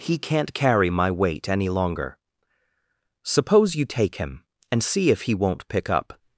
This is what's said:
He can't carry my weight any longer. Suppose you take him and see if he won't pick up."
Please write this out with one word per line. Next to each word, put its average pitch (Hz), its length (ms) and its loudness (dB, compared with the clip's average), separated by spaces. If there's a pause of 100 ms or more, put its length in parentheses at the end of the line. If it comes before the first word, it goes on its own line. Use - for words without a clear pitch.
He 165 160 -2
can't 151 380 -2
carry 110 340 4
my 90 220 2
weight 87 360 -2
any 95 220 0
longer. 87 480 -2 (1040)
Suppose 208 540 2
you 147 100 0
take 110 300 -2
him 69 300 -8 (260)
and 117 100 2
see 180 300 2
if 107 120 0
he 113 120 0
won't 92 320 -2
pick - 220 -4
up." - 320 -2 (160)